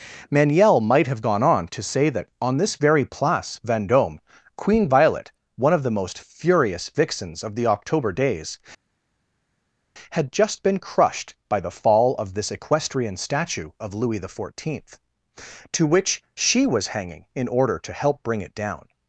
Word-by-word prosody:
Manuel 150 Hz, -, +6 dB
might 120 Hz, +9 st, +4 dB
have 130 Hz, -4 st, -5 dB
gone 110 Hz, 0 st, 0 dB
on 155 Hz, -, +3 dB
to 110 Hz, -, -10 dB
say 135 Hz, +9 st, +1 dB
that -, -, -6 dB
on 125 Hz, +2 st, 0 dB
this 205 Hz, +5 st, 0 dB
very 150 Hz, -1 st, +4 dB
Place -, -, -2 dB
Vendôme 100 Hz, -8 st, +1 dB, 0.4 s
"Queen 210 Hz, +1 st, +2 dB
Violet," 130 Hz, -1 st, +4 dB, 0.2 s
one 140 Hz, +8 st, +3 dB
of 175 Hz, -, +2 dB
the 125 Hz, -, -1 dB
most 95 Hz, -4 st, -4 dB
furious 155 Hz, -, 0 dB
vixens 80 Hz, +2 st, -3 dB
of 110 Hz, -2 st, -8 dB
the 120 Hz, -1 st, -1 dB
October 115 Hz, +11 st, 0 dB
Days, 130 Hz, -, -3 dB, 1.5 s
had 145 Hz, -6 st, -2 dB
just 210 Hz, 0 st, +1 dB
been 195 Hz, -1 st, +1 dB
crushed -, -, 0 dB
by -, -, +1 dB
the -, -, -9 dB
fall 115 Hz, +4 st, +4 dB
of 95 Hz, -3 st, -7 dB
this 105 Hz, +1 st, -4 dB
equestrian 130 Hz, -9 st, -2 dB
statue 75 Hz, -, -4 dB
of 110 Hz, -3 st, -10 dB
Louis 110 Hz, -1 st, -3 dB
the 95 Hz, -, -11 dB
Fourteenth. -, -, -10 dB, 0.7 s
to 165 Hz, -, +2 dB
which 180 Hz, +5 st, +2 dB
she 255 Hz, +3 st, +4 dB
was 245 Hz, -, -1 dB
hanging 90 Hz, -5 st, -8 dB
in 125 Hz, -3 st, -3 dB
order 130 Hz, +2 st, +1 dB
to -, -, -11 dB
help 145 Hz, 0 st, -2 dB
bring 115 Hz, -2 st, -3 dB
it 90 Hz, -, -13 dB
down. 105 Hz, -2 st, -7 dB
125 Hz, 165 wpm, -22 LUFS, 105-155 Hz, 1.5 s, Manuel